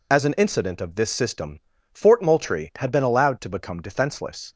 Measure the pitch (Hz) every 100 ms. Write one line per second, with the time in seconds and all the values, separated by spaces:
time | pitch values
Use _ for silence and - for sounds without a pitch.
0 | _ 143 143 - 208 - 92 87 90 82
1 | 110 - 120 - 76 73 _ _ _ -
2 | 208 233 160 156 - 82 78 - 131 143
3 | 131 120 143 123 98 95 - 87 90 -
4 | 143 - - - -